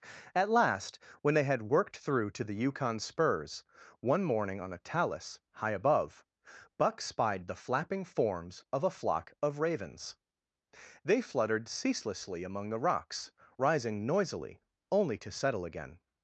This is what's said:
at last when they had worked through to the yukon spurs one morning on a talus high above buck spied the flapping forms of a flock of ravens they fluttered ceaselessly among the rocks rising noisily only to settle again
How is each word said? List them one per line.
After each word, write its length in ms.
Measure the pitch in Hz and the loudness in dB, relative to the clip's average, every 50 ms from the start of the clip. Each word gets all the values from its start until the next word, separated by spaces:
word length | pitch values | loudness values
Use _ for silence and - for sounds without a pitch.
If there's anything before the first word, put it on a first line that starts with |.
| - - - - - - _ | -18 -18 -18 -18 -18 -2 _
at 160 | 180 196 208 | 0 2 4
last 480 | 226 240 220 135 101 98 - - - - - - - - | 6 6 6 4 2 0 -4 -10 -14 -16 -20 -20 -20 0
when 140 | - 147 156 | 2 4 6
they 80 | 156 139 | 6 4
had 180 | 139 139 117 | 4 2 0
worked 340 | 107 104 131 170 208 - - | 2 4 4 4 4 2 -6
through 340 | - - 160 143 123 107 104 | -8 -2 0 2 2 2 0
to 120 | - - 113 | -2 -4 -4
the 120 | 104 101 | -4 -2
yukon 420 | 101 120 139 135 - 139 120 113 | 0 0 0 0 0 -2 -2 -2
spurs 640 | 110 - - - - 165 143 104 80 73 76 - - _ _ _ - - - - _ | -2 -6 -6 0 2 4 4 4 2 -2 -8 -12 -14 _ _ _ -20 -20 -20 -16 _
one 240 | - 117 143 190 196 | 0 2 2 2 2
morning 360 | 160 117 107 104 98 95 101 | 2 2 0 0 -2 -4 -6
on 140 | 90 95 90 | -6 -8 -8
a 60 | 87 | -10
talus 600 | _ - - 165 170 113 78 - - - - - _ _ | _ -4 0 0 0 0 -2 -6 -8 -12 -16 -18 _ _
high 180 | _ - 110 110 107 | _ -4 -2 -2 -2
above 480 | 95 101 139 151 110 80 - - - _ _ _ _ _ - - - - _ _ - | 2 4 4 4 4 2 0 -6 -20 _ _ _ _ _ -20 -20 -20 -20 _ _ 2
buck 220 | 147 214 226 - | 2 2 2 -2
spied 440 | - - - - 123 110 101 95 87 | -10 -8 -2 0 0 0 0 -2 -6
the 80 | 92 90 | -8 -10
flapping 500 | - - - 123 139 165 - 196 196 185 | -10 -4 -2 -2 -2 -2 -2 -6 -6 -6
forms 640 | - - - 127 107 92 85 85 87 - - - _ - | -4 0 2 2 2 2 -2 -6 -10 -14 -16 -8 _ -2
of 100 | 139 156 | 0 0
a 60 | 185 | 0
flock 440 | 175 - - 104 80 82 - - - _ - | -2 0 0 0 0 0 -2 -6 -4 _ 0
of 160 | 147 143 147 | 0 2 0
ravens 560 | 156 170 165 120 95 71 - 101 - - - _ _ _ _ _ _ _ _ _ _ _ - - - - - - _ | 0 0 0 -2 -4 -10 -10 -14 -14 -16 -16 _ _ _ _ _ _ _ _ _ _ _ -20 -20 -20 -20 -20 -8 _
they 160 | 139 202 262 | 2 2 2
fluttered 460 | 226 - - 131 110 107 110 110 113 | 2 -2 0 0 2 2 2 0 0
ceaselessly 760 | - - - - 262 - - - 110 95 - - - 92 85 90 | -6 -10 -4 -2 -2 -2 -2 -4 -6 -6 -6 -8 -8 -6 -6 -6
among 280 | 95 98 101 101 107 | -6 -6 -6 -4 -4
the 80 | 110 113 | -4 0
rocks 520 | 131 180 143 85 - _ - - - - _ _ - - _ | 2 2 2 0 -2 _ -10 -10 -10 -12 _ _ -20 -20 _
rising 480 | - 127 147 165 147 113 117 107 104 104 | 2 2 4 4 2 0 -2 -2 -2 -2
noisily 560 | 123 160 202 190 139 - 87 65 50 92 _ _ _ _ _ _ _ | 0 2 2 0 0 -4 -8 -8 -10 -12 _ _ _ _ _ _ _
only 280 | 185 202 208 151 104 | 2 2 2 2 0
to 140 | - - 104 | -4 -6 -10
settle 340 | - - - 135 123 98 87 | -6 0 0 0 0 0 -4
again 340 | 85 73 82 73 65 - - _ _ _ _ | -4 -6 -8 -10 -10 -14 -18 _ _ _ _